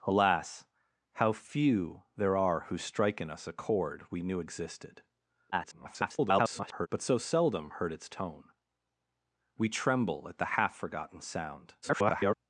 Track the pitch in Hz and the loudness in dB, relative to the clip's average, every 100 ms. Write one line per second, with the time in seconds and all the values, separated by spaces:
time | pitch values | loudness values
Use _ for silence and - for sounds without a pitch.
0 | - 98 98 85 - - - _ _ _ | 4 6 6 4 -2 -16 -20 _ _ _
1 | _ - 110 107 - 147 147 107 82 - | _ 2 2 2 -4 2 4 4 2 -8
2 | _ - 98 98 95 80 - 87 - - | _ 0 2 4 4 2 -2 -6 -4 0
3 | 104 104 80 80 - - - 104 78 76 | 0 0 -8 -8 -10 -8 -2 0 0 -6
4 | - 90 87 92 80 - 82 - - - | -8 -4 -2 -2 -4 -8 -10 -10 -16 -18
5 | _ _ _ _ _ 92 - - 69 - | _ _ _ _ _ -4 -4 -16 -18 -4
6 | 101 - 113 95 117 - - - 87 107 | -4 0 4 4 4 0 -10 -6 -4 -4
7 | - 123 - 160 170 95 73 - 87 80 | 0 0 2 2 2 0 -6 -4 -4 -4
8 | - - 92 76 - _ _ _ _ _ | -10 -8 -8 -10 -20 _ _ _ _ _
9 | _ _ _ _ _ - 110 - - 127 | _ _ _ _ _ -2 -2 0 2 2
10 | 104 73 78 - 87 - 104 - 85 80 | 0 -2 -8 -6 -2 2 0 -2 -6 -6
11 | 78 87 - 92 78 73 - _ - - | -8 -12 -8 -6 -6 -10 -16 _ -4 2
12 | 104 - 101 - | 2 2 0 0